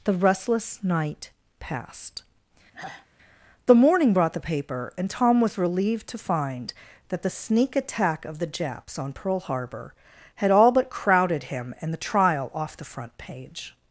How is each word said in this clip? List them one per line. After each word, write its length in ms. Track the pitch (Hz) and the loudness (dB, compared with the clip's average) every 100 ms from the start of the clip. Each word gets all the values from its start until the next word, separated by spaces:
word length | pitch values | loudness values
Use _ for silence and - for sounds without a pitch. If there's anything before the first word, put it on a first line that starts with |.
The 100 | - | 0
restless 640 | 185 190 190 - 226 - - | 2 2 2 -2 -4 -4 -6
night 480 | 190 170 151 - - _ _ _ | -2 -2 -2 -8 -18 _ _ _
passed. 640 | - 127 - - - - _ _ _ _ _ - 762 - _ _ _ _ _ _ - | -10 -8 -10 -18 -18 -20 _ _ _ _ _ -16 -16 -16 _ _ _ _ _ _ 6
The 80 | |
morning 380 | 233 277 359 277 | 8 8 6 4
brought 200 | 185 165 | 4 2
the 160 | 165 - | -2 -4
paper 440 | 151 - 127 123 - | -6 -4 -8 -8 -6
and 120 | 190 | -6
Tom 320 | - 240 240 | 0 2 4
was 160 | 220 - | 2 0
relieved 520 | 180 180 202 226 - | -2 0 -2 -2 -8
to 100 | 226 | -12
find 540 | - 165 139 127 113 - - - _ | -2 -2 -2 -6 -12 -14 -20 -20 _
that 160 | 180 | -6
the 80 | 185 | -6
sneak 460 | - - 226 269 | -6 0 2 2
attack 500 | 277 269 - 185 160 | 0 -4 -2 -2 -2
of 140 | - 156 | -10 -8
the 80 | 165 | -8
Japs 500 | - 151 117 - - | -4 -6 -6 -12 -10
on 160 | 139 | -8
Pearl 280 | - 196 190 | -6 -4 -4
Harbor 520 | - 131 123 117 135 _ _ - - - | -4 -6 -6 -12 -14 _ _ -20 -20 -2
had 120 | 202 | 4
all 220 | 196 233 | 8 8
but 180 | 254 254 | 6 0
crowded 560 | - - 185 180 151 | -4 4 4 4 -2
him 300 | 131 135 123 - | -4 -8 -8 -8
and 100 | 160 | -6
the 60 | 160 | -6
trial 520 | - 208 185 151 135 | 0 4 4 2 -4
off 240 | 160 156 - | -6 -8 -10
the 80 | |
front 320 | 147 - 120 - | -14 -12 -12 -14
page. 580 | - 127 131 165 - _ _ | -14 -14 -14 -14 -16 _ _